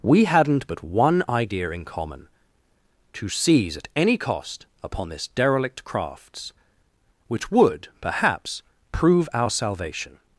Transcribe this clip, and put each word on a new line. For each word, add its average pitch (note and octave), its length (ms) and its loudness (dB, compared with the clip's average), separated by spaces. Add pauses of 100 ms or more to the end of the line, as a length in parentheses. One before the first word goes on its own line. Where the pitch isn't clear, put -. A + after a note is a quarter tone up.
We F3+ 220 6
hadn't D3+ 400 2
but - 180 -8
one C3+ 460 2
idea G#2+ 400 -2
in E2+ 160 -8
common D2 420 -10 (840)
to G2+ 160 -8
seize G#2 480 2
at - 180 -12
any G#3 220 2
cost - 500 -6 (160)
upon F2 280 -8
this D#2 180 -10
derelict C3 560 0
crafts, - 680 -10 (760)
which - 240 -6
would, F#3+ 360 4 (120)
perhaps, - 600 -2 (300)
prove F3 420 4
our A#2 160 0
salvation. F2 680 -6 (180)